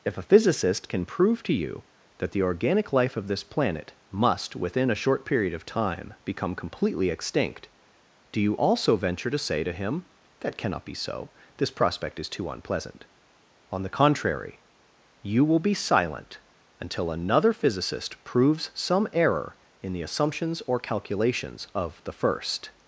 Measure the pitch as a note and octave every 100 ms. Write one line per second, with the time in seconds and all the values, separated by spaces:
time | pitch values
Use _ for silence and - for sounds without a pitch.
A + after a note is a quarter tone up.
0 | A2+ - - G#3 A3 D3 F2+ G2 - G#2
1 | F2 - G3 A#3 - B2 C#2 G1+ - _
2 | _ - F2+ G2 F#2 F2 A#2 G3+ G#3 C3+
3 | B2+ - G2 G2 - - B2 D#2+ - -
4 | _ G2 A#2 F#2 - - F2 B2+ C3 G#2+
5 | C3+ C3+ - C3 F#2+ E2+ - A2+ G#2 E2
6 | - - - - F#2 F2+ F2 - G#3+ E2+
7 | F#2 D#2+ - - F2 - - _ _ _
8 | _ _ _ - G#2 G#2 D3+ A#3 - G#2+
9 | F#2+ F2+ A#2+ D3 - D2+ D#2+ E2+ G2+ D#3+
10 | - _ _ _ - - A2 D2 - -
11 | - - - _ - - C#3+ - F#2 -
12 | D#2 - D#2 - F2 B1+ - F2+ - -
13 | - _ _ _ _ _ _ F#2+ F#2+ -
14 | C#3+ C#3+ G2 C#2 G1+ - _ _ _ _
15 | _ _ G2+ A#2 D3+ D#3+ F#3+ G3+ - B2+
16 | E2+ C2+ - - _ _ _ _ - -
17 | E2+ E2 F2+ B2 G#3+ A3 D3 F#2+ - B1+
18 | - - - B2 C3+ D#3+ - - - F#3
19 | G#3+ E3 D#3+ D#2+ - - _ _ G2 F2+
20 | D2+ - D3+ - E3 E3 - B2 - G#2+
21 | - G2 A#2 A#2 C2+ A#1 - - E2+ -
22 | - - A#2 B1+ - - - _